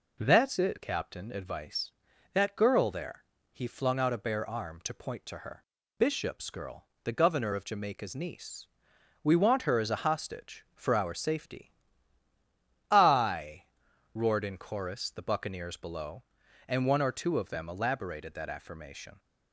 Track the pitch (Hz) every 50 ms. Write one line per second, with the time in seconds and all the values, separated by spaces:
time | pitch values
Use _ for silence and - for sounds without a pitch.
0 | _ _ _ _ 107 117 165 220 269 269 - - 180 190 - - - - 92 85
1 | 80 _ - 90 92 113 95 98 92 90 87 78 76 95 - - - - _ _
2 | _ _ _ _ _ _ _ 190 202 202 _ - 208 247 269 208 127 104 85 87
3 | 73 - - - _ _ _ _ _ _ _ - 123 120 - - 135 127 127 131
4 | 131 127 120 110 - 113 110 107 107 101 110 120 95 82 80 85 _ - 101 _
5 | - 131 123 - _ - - 82 - - - - _ _ _ _ _ _ _ _
6 | 247 285 285 - - 87 - _ - - - 95 78 65 64 - _ _ _ _
7 | _ 123 117 - 160 180 165 139 117 107 101 101 - - 110 101 104 104 98 -
8 | 107 92 - 131 165 175 - - - - - - - _ _ _ _ _ _ _
9 | _ _ _ _ _ 147 165 170 190 226 254 254 - 151 123 113 110 107 110 -
10 | - 160 156 156 - - - - - - - - _ _ _ _ - - 120 107
11 | 98 85 85 - - 156 160 156 - _ - - - _ _ _ _ _ _ _
12 | _ _ _ _ _ _ _ _ _ _ _ _ _ _ _ _ _ _ 208 202
13 | 185 165 143 127 117 104 90 82 76 76 76 80 _ _ _ _ _ _ _ _
14 | _ _ _ 110 117 113 107 104 101 101 95 90 - - 110 101 95 90 95 -
15 | - - _ - 98 - 107 - - 104 95 90 87 87 87 - - 85 82 80
16 | 76 76 85 120 _ _ _ _ _ _ - - - - 127 131 127 131 139 143
17 | 143 131 - - - 175 165 123 95 - - 80 82 82 87 95 113 123 135 -
18 | 101 90 80 76 78 80 - 80 80 78 71 76 - - 85 80 76 71 71 -
19 | - - - - _ _ _ _ _ _